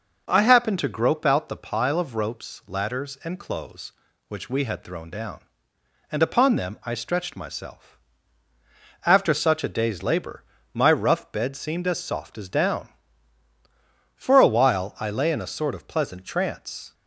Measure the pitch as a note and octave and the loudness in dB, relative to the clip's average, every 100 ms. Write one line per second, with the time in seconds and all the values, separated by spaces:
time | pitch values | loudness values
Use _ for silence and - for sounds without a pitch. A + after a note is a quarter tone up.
0 | _ _ - F#3+ G#3+ B3 A3 F#3+ C3+ G#2 | _ _ 0 2 6 6 4 -2 -2 2
1 | A#2+ D#3 D3 C#3+ - - - G#2+ B2+ D#3+ | 0 2 2 2 0 -12 -4 -2 0 -2
2 | D#3 A2+ G#2+ A#2+ - - - F#2 G#2 B2+ | -2 -2 -2 -4 -14 -18 -8 -4 -4 -4
3 | C#3 - E3 F3+ - E2+ C#2+ - - _ | -8 -10 -8 -8 -6 -6 -6 -14 -20 _
4 | _ _ _ G2+ - C3+ B2+ G#2+ - F2 | _ _ _ -10 -4 -2 -2 -4 -6 -10
5 | E2 G#2 A2 D#2 _ _ _ _ _ _ | -8 -8 -8 -10 _ _ _ _ _ _
6 | _ - E3 - C4+ F3 F#2 G#2 - A#2+ | _ 0 2 4 4 4 0 -6 -8 -8
7 | - F3 - F#2+ D2+ - C#2+ - _ _ | -2 -4 -4 -10 -10 -10 -12 -14 _ _
8 | _ _ _ _ _ _ _ _ - _ | _ _ _ _ _ _ _ _ -20 _
9 | - F#3 F3 C#3+ D#3+ D#3 B2+ G2+ A#2 F2+ | 2 4 4 0 2 0 -2 0 -2 -2
10 | F#2+ E3+ C#3+ - _ _ _ A#2 C3+ D3 | -2 -2 -4 -14 _ _ _ 2 4 4
11 | G#2+ - - G#2+ B2+ C#3 - E3 F3+ E3 | 2 0 -2 -4 -4 -4 -6 -4 -4 -4
12 | - D2+ - - F#2+ C#3+ F#3 B2 - _ | -4 -6 -6 -12 -4 0 0 -2 -8 _
13 | _ _ _ _ _ _ _ _ _ _ | _ _ _ _ _ _ _ _ _ _
14 | _ _ - C4+ F3 A2 C3 G2 F#2+ - | _ _ 4 6 8 6 4 2 -4 -4
15 | G#2+ G#2+ D#3 C3+ F#2 - D3+ F2+ - D#3+ | -4 -2 -2 -2 -6 -4 -4 -4 -6 -4
16 | D3 F3+ - F3 F#3 - - - - _ | -4 -6 -6 -4 -4 -6 -14 -14 -16 _